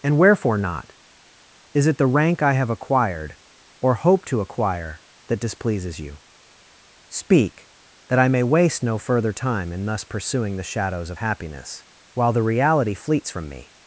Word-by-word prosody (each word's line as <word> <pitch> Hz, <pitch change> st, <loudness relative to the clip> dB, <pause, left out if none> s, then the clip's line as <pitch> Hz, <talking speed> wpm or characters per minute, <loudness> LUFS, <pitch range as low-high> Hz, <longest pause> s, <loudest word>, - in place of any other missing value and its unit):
And 145 Hz, +1 st, +2 dB
wherefore 175 Hz, -, +6 dB
not? 85 Hz, -5 st, -5 dB, 0.8 s
Is 145 Hz, +1 st, +3 dB
it 155 Hz, -4 st, +2 dB
the 135 Hz, -, +3 dB
rank 155 Hz, +6 st, +2 dB
I 140 Hz, -2 st, +4 dB
have 130 Hz, -2 st, 0 dB
acquired, 110 Hz, -, -1 dB, 0.4 s
or 130 Hz, 0 st, +3 dB
hope 180 Hz, +9 st, +3 dB
to 125 Hz, -6 st, -2 dB
acquire, 85 Hz, -5 st, -4 dB, 0.2 s
that -, -, -2 dB
displeases 105 Hz, -7 st, -5 dB
you? 75 Hz, -2 st, -13 dB, 0.9 s
Speak, -, -, +1 dB, 0.4 s
that 125 Hz, -, +2 dB
I 130 Hz, -, +6 dB
may 130 Hz, -1 st, +3 dB
waste 160 Hz, +4 st, +3 dB
no 115 Hz, -2 st, -1 dB
further 115 Hz, 0 st, -1 dB
time 105 Hz, -7 st, -4 dB
in 95 Hz, +3 st, -7 dB
thus 110 Hz, -2 st, -4 dB
pursuing 110 Hz, 0 st, -4 dB
the 95 Hz, -, -7 dB
shadows 90 Hz, -1 st, -4 dB
of 90 Hz, -, -11 dB
happiness, 85 Hz, -, -7 dB, 0.3 s
while 120 Hz, -1 st, +2 dB
the 120 Hz, -1 st, +1 dB
reality 125 Hz, +1 st, +2 dB
fleets 150 Hz, +9 st, -2 dB
from 85 Hz, -4 st, -7 dB
me." 65 Hz, -4 st, -17 dB
115 Hz, 165 wpm, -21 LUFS, 95-135 Hz, 0.9 s, wherefore